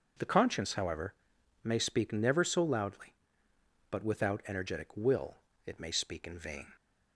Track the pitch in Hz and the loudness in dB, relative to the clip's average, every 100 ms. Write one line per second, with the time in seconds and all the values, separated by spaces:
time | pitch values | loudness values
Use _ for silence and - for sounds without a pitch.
0 | _ _ - 185 247 - 98 - 92 78 | _ _ 4 4 4 2 -2 -2 -2 -2
1 | 92 _ _ _ _ _ 113 113 - 123 | -4 _ _ _ _ _ 0 0 2 0
2 | 107 107 113 151 175 - 170 117 101 - | 0 2 4 4 2 2 2 2 -2 -6
3 | - _ _ _ _ _ _ _ _ 101 | -20 _ _ _ _ _ _ _ _ -4
4 | 107 107 104 104 - 98 95 82 78 104 | -2 0 0 0 -4 -4 -4 -6 -8 0
5 | 117 117 71 - _ _ - - 82 - | 2 2 -2 -10 _ _ -14 -10 -4 -4
6 | - 82 82 85 78 73 65 - _ _ | -4 -8 -10 -10 -10 -10 -12 -20 _ _
7 | _ | _